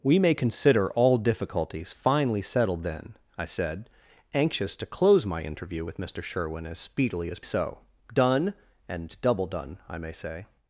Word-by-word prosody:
"We 140 +6 +6
may 180 -4 +6
consider 130 -5 +4
all 125 +1 +6
difficulties 90 -6 -2
finally 130 -6 +2
settled 95 -5 0
then," 85 -3 -8 0.2
I - - -4
said, - - -5 0.5
anxious 140 -9 +1
to - - -7
close 190 - +5
my 80 -4 -4
interview 80 +1 -7
with 85 -1 -9
Mister - - -7
Sherwin 80 0 -5
as 85 0 -2
speedily 90 - -1
as 90 - -8
so. - - -3 0.3
Done, 135 +9 +4 0.3
and 85 -3 -9
double 120 -7 +2
done, - - -8
I 85 - -8
may 80 -1 -9
say. 80 +3 -10
100 Hz, 165 wpm, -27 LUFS, 85-130 Hz, 0.5 s, We